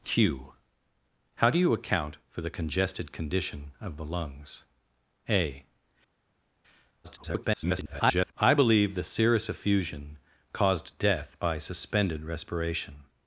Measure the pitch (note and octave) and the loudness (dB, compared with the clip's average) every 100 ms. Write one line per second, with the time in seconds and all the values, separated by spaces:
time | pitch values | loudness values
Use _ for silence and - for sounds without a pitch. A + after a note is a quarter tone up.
0 | - - G2+ C2+ C2+ - _ _ _ _ | 0 4 4 2 -10 -20 _ _ _ _
1 | _ _ _ - A#2+ D3+ F3+ A2+ - F2+ | _ _ _ 2 2 4 2 2 0 -2
2 | D2+ - _ - D#2+ - D#2+ F2 F#2+ - | -2 -10 _ -8 -6 -4 -2 0 0 -2
3 | D#2 - D#2 F#2 - D2 C#2+ - G2+ D2+ | -10 -6 -2 -2 -2 -8 -12 -10 -10 -8
4 | D#2 F2 D2+ C#2 D2 - _ _ _ _ | -6 -4 -4 -10 -16 -18 _ _ _ _
5 | _ _ - G2+ D#2 C#2 - _ _ _ | _ _ 0 0 0 -4 -18 _ _ _
6 | _ _ _ _ _ _ _ _ _ _ | _ _ _ _ _ _ _ _ _ _
7 | - - - - - G#2+ E2+ F2+ D2+ C#2 | -20 -12 -4 -2 -2 0 0 -2 -4 0
8 | A#2+ F#2 F2+ - A2 C#3+ B2 A2 G2+ F#2 | 2 2 -2 2 4 6 6 6 4 0
9 | E2+ - A2+ A2+ - F#2 G2+ G2+ E2+ D2+ | -4 2 2 2 0 -4 2 2 0 -6
10 | C#2+ D2 _ _ _ - G2 F2+ - _ | -12 -16 _ _ _ 0 2 2 -2 _
11 | G#2 E2 - - F2 D#2 - F2+ - G#2+ | 0 2 -4 -4 -2 -2 -4 -6 -2 0
12 | G2 D#2 D#2 E2 - E2+ E2 D#2+ - D2 | 0 -2 -4 -6 -4 -4 -2 -4 -8 -16
13 | C#2+ _ | -20 _